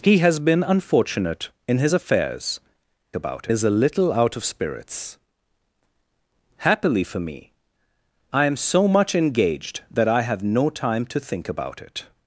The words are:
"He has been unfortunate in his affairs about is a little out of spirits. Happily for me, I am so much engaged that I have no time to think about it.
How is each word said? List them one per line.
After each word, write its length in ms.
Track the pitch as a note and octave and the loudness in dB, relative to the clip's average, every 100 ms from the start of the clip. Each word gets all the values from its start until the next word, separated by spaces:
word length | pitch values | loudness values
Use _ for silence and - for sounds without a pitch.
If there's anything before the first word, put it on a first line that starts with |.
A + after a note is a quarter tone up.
"He 140 | G3+ G3 | 6 6
has 220 | E3+ D#3 | 4 4
been 240 | D3+ E3 | 2 2
unfortunate 840 | F#3 F#3+ - C#3 - - F2+ E2 - _ - | 2 0 2 2 2 -2 -4 -6 -12 _ -2
in 100 | B2 | 0
his 160 | D3 | 2
affairs 680 | F3 - G2+ C#2+ B1 - - _ _ _ _ _ | 0 0 0 0 -6 -10 -10 _ _ _ _ _
about 320 | - D2+ C2 - | -8 -8 -8 -2
is 120 | A2+ | 0
a 80 | G#2+ | 2
little 420 | G#2 C#3 - F#3 | 2 2 2 0
out 240 | A2+ A#2 A#2+ | 2 0 0
of 80 | |
spirits. 720 | - - D#2+ A#1 - - - - _ _ _ _ _ _ _ _ _ _ _ _ _ _ | -8 -6 -6 -6 -12 -14 -14 -18 _ _ _ _ _ _ _ _ _ _ _ _ _ _
Happily 460 | D#3+ G#3+ F#3 G#2+ | 0 0 0 0
for 160 | F2+ G2 | -2 -6
me, 340 | E2+ C2+ - _ _ _ _ _ _ _ _ | -8 -10 -18 _ _ _ _ _ _ _ _
I 140 | C#3 | 0
am 120 | C#3+ C#3+ | 0 0
so 300 | - F3+ G3+ | 0 2 4
much 280 | G3 G3+ | 4 2
engaged 680 | F3+ D#3+ A#2 F#2 D2 - - - | 0 0 2 0 0 -8 -14 -6
that 160 | A#2+ A2 | 0 2
I 140 | A#2+ | 2
have 220 | A#2 G#2 | 0 -4
no 260 | G#2 A2+ D3 | 0 0 0
time 380 | D3+ C3 A2+ A#2+ | -2 -4 -4 -4
to 120 | D3 | -6
think 300 | - F#2 - | -6 -8 -6
about 320 | D#2+ C2 - | -6 -8 -10
it. 240 | - - - _ | -16 -16 -18 _